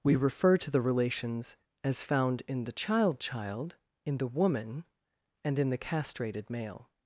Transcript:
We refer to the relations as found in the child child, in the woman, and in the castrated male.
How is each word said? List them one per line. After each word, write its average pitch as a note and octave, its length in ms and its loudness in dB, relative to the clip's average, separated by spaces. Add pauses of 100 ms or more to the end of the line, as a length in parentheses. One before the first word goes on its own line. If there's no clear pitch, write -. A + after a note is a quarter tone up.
We C#3 120 6
refer C#3 420 4
to D3 140 -4
the C3+ 100 4
relations B2 760 0 (260)
as C3+ 200 -2
found B2+ 440 0
in B2+ 160 -2
the A#2 80 -6
child G#3+ 480 0
child, A2+ 560 -6 (280)
in C#3+ 140 -2
the B2+ 100 0
woman, C3 580 0 (580)
and C#3+ 160 2
in C3+ 100 2
the B2+ 80 0
castrated A2+ 720 -4
male. A2+ 420 -8 (140)